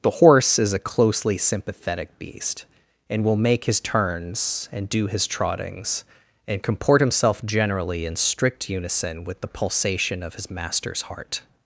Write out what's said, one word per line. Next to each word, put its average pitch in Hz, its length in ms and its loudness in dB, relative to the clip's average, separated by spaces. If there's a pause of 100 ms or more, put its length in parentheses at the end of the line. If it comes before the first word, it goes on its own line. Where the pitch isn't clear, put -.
The 113 80 4
horse 147 460 8
is 104 160 2
a 95 60 -2
closely 110 580 2
sympathetic 90 800 -4
beast, - 480 -10 (440)
and 110 140 0
will 110 120 4
make 117 300 2
his 113 140 2
turns, 87 920 -2
and 98 180 -6
do 107 180 2
his 98 200 -2
trottings, 92 760 -4 (440)
and 101 160 -4
comport 135 380 2
himself 120 440 2
generally 98 600 0
in 82 100 -4
strict - 540 -2
unison 87 540 -4
with 90 180 -10
the - 60 -6
pulsation 92 760 -2
of 82 120 -8
his - 140 -12
master's 87 540 -6
heart. - 380 -10 (240)